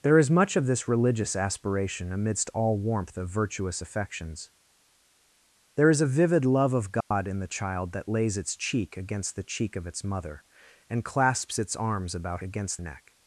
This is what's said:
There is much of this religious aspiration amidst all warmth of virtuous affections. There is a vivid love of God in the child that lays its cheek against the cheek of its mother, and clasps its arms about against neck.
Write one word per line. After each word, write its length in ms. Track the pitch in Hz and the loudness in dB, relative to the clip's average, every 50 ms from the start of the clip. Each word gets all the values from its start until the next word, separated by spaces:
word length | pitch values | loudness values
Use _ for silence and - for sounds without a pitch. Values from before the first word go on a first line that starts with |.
| - | 6
There 140 | 147 156 | 8 6
is 140 | 160 151 131 | 8 8 6
much 240 | 160 175 196 196 - | 6 4 4 4 2
of 100 | 147 139 | 0 2
this 220 | 127 127 120 - | 2 0 0 0
religious 480 | - 120 117 120 123 120 110 101 - - | 0 2 4 4 4 2 2 -2 -2 0
aspiration 760 | 98 95 98 - - - 101 98 98 98 95 - - 90 90 | -2 -2 -2 -2 -4 -4 -2 0 0 -2 -2 -4 -6 -6 -6
amidst 380 | 92 98 104 110 107 - - - - | -4 -2 -2 -2 -2 -2 -4 -4 -2
all 220 | 113 113 113 110 | -2 0 0 0
warmth 400 | 101 101 113 113 104 90 - - 92 | 0 0 0 -2 -2 -4 -6 -8 -8
of 100 | 90 90 | -8 -4
virtuous 540 | 90 107 107 104 - - 95 92 90 - 85 | -2 -2 -2 -2 -2 -6 -6 -4 -4 -6 -10
affections. 680 | - - 107 101 - - - 82 80 76 - - - _ _ _ _ _ _ _ _ _ _ _ _ _ _ _ _ _ _ _ _ _ _ _ _ _ | -6 -4 -6 -6 -4 -8 -10 -10 -10 -10 -12 -16 -18 _ _ _ _ _ _ _ _ _ _ _ _ _ _ _ _ _ _ _ _ _ _ _ _ _
There 160 | - 147 160 | 6 6 6
is 100 | 160 143 | 6 6
a 60 | 156 | 4
vivid 360 | 139 131 151 175 165 175 160 131 | 2 4 4 4 6 6 4 4
love 300 | 127 131 135 139 135 127 | 4 4 4 4 4 2
of 180 | 123 104 95 | 0 -2 -2
God 360 | - 113 - _ 107 101 92 | -4 -4 -2 _ 0 0 0
in 120 | 98 95 98 | -2 -4 -4
the 80 | 95 | -6
child 440 | 90 - - 107 95 92 90 92 90 | -6 -6 -6 -4 -4 -2 -4 -4 -4
that 180 | 87 98 - 101 | -6 -8 -4 -2
lays 260 | 110 113 113 113 95 | 0 2 2 0 0
its 200 | 101 90 - - | -2 -4 -6 -6
cheek 420 | - - - - 120 98 - - | -6 -6 -2 0 -2 -2 -2 -6
against 380 | 92 92 95 107 101 92 - - | -12 -8 -6 -6 -6 -6 -6 -8
the 80 | - 95 | -8 -10
cheek 320 | - - - 117 101 - | -8 -4 -4 -4 -4 -4
of 100 | 98 85 | -8 -10
its 180 | 87 - - - | -8 -10 -6 -6
mother, 400 | 101 98 95 82 78 76 73 _ _ _ - - - - _ _ _ | -4 -4 -4 -6 -8 -12 -14 _ _ _ -20 -20 -20 -20 _ _ _
and 160 | 117 120 110 | -4 -4 -4
clasps 540 | - - 139 131 131 123 - - - - - | -2 0 2 4 4 2 0 -6 -4 -4 -4
its 160 | 107 - - | -4 -4 -4
arms 400 | - 110 113 107 98 92 87 85 | -2 -2 -2 -2 -2 -4 -6 -8
about 260 | 87 85 90 87 90 | -6 -6 -6 -8 -6
against 380 | 92 92 95 107 101 92 - - | -8 -8 -6 -6 -6 -6 -6 -8
neck. 340 | 87 82 67 - _ _ _ _ _ | -8 -12 -12 -14 _ _ _ _ _